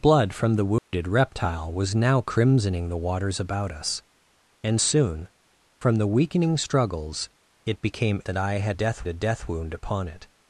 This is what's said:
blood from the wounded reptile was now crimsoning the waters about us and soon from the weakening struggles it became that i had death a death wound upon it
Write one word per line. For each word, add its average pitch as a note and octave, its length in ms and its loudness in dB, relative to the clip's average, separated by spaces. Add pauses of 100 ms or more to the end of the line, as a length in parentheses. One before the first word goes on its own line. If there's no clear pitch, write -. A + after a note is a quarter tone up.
blood D3 320 6
from A2+ 220 2
the G#2 100 2
wounded G2 420 -2
reptile F2 640 -2
was F#2+ 220 -2
now B2 280 2
crimsoning G2+ 680 2
the E2+ 80 -4
waters F#2 420 -2
about G2 320 -4
us - 300 -6 (640)
and A2+ 180 2
soon F#2 480 0 (540)
from A#2 160 4
the G#2 100 2
weakening D#3+ 500 2
struggles E2+ 720 -2 (360)
it A2 160 -4
became G#2 440 0
that F#2 120 -4
i G2 220 -2
had G2+ 180 -2
death G#2+ 360 -2
a E2+ 60 -4
death G#2+ 340 -4
wound D#2+ 260 -6
upon F#2+ 340 -6
it E2 200 -14 (220)